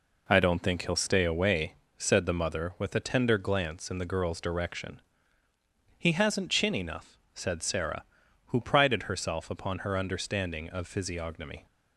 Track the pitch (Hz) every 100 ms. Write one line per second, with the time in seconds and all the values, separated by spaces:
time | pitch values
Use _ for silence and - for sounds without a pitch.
0 | _ _ - 98 90 87 95 90 - 87
1 | - 98 85 82 98 87 78 - _ _
2 | - 104 87 87 80 80 85 - 98 110
3 | - 131 120 107 98 98 82 87 - 92
4 | 90 95 87 85 87 85 87 - - -
5 | _ _ _ _ _ _ _ _ _ _
6 | 175 160 214 202 180 - 208 143 85 80
7 | - _ _ - - 85 - 98 78 73
8 | - _ _ _ _ 123 - 147 139 107
9 | - 95 - 82 - 95 98 92 104 95
10 | 95 92 - 101 92 80 80 90 87 104
11 | 92 87 82 80 73 - - _ _